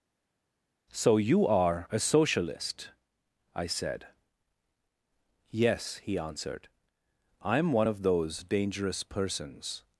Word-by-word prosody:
"So 110 - +4
you 160 - +4
are 85 -1 +2
a 110 - +1
Socialist," 150 - +1 0.6
I - - -4
said. - - -4 1.4
"Yes," 115 +1 0
he - - -5
answered. 80 -1 -7 0.7
"I'm 150 +9 +2
one 110 0 +4
of 105 -3 -2
those 85 -2 0
dangerous 100 -2 -2
persons." 95 -8 -6
100 Hz, 95 wpm, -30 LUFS, 85-110 Hz, 1.4 s, So